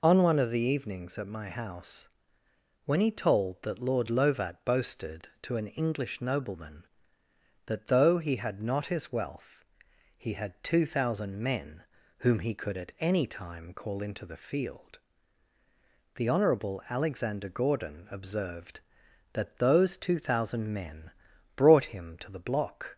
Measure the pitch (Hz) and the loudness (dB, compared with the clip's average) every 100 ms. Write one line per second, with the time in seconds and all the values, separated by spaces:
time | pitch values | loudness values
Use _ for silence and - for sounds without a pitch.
0 | 160 190 175 151 120 117 120 143 113 95 | 8 8 6 4 2 2 2 0 -2 -8
1 | 87 - 98 107 101 92 110 87 - - | -8 -8 -8 -8 -6 -6 -6 -8 -12 -16
2 | - _ _ _ _ _ _ _ - 151 | -18 _ _ _ _ _ _ _ -2 2
3 | 220 214 175 117 92 92 - 101 123 131 | 2 2 4 4 4 -4 -6 -2 0 0
4 | 117 120 147 127 90 - - 127 120 - | 2 4 4 2 -4 -2 0 0 -2 -8
5 | 78 80 - _ - 120 107 - 160 151 | -10 -10 -18 _ -6 -4 -4 -4 -2 -2
6 | 120 - 123 139 120 85 78 76 - _ | -6 -4 -2 -2 -4 -10 -10 -16 -20 _
7 | _ _ _ _ _ _ - 110 - 127 | _ _ _ _ _ _ -6 -6 2 4
8 | 156 175 151 120 110 101 110 139 - 170 | 6 4 0 -2 -4 -4 -2 -2 -2 -6
9 | - 117 80 73 - - _ _ _ _ | -4 -4 -4 -8 -20 -20 _ _ _ _
10 | _ _ 117 98 101 - - 165 151 143 | _ _ -8 -6 -8 -8 0 2 2 0
11 | 123 104 101 98 123 120 76 80 - _ | 0 -2 -4 -4 -2 -4 -6 -18 -20 _
12 | _ _ 123 110 113 104 - 92 90 _ | _ _ 2 2 0 -4 -6 -6 -10 _
13 | 160 185 139 - 87 85 85 95 110 101 | 0 2 0 -6 -10 -10 -12 -10 -6 -6
14 | 104 98 87 82 - 143 110 - - - | -6 -8 -12 -14 -8 -6 -4 -8 -20 -20
15 | _ _ _ _ _ _ _ _ _ _ | _ _ _ _ _ _ _ _ _ _
16 | _ - 117 160 202 113 104 95 - 123 | _ -2 2 4 4 2 -2 -6 -6 -2
17 | 156 131 113 104 98 - 131 143 78 76 | -2 -2 -4 -4 -6 -2 0 0 -2 -10
18 | 90 98 95 104 92 85 82 - _ _ | -12 -12 -6 -4 -4 -8 -14 -20 _ _
19 | _ _ _ - 101 _ 123 160 185 - | _ _ _ -6 -6 _ 4 6 4 0
20 | - 170 - 117 113 117 107 104 85 78 | -2 -2 0 0 0 -4 -2 -4 -6 -12
21 | 80 _ _ _ _ - 143 151 - 98 | -18 _ _ _ _ 6 8 8 6 -10
22 | 85 85 - 95 104 139 135 - - | -12 -12 -12 -10 -4 -2 -4 -8 -16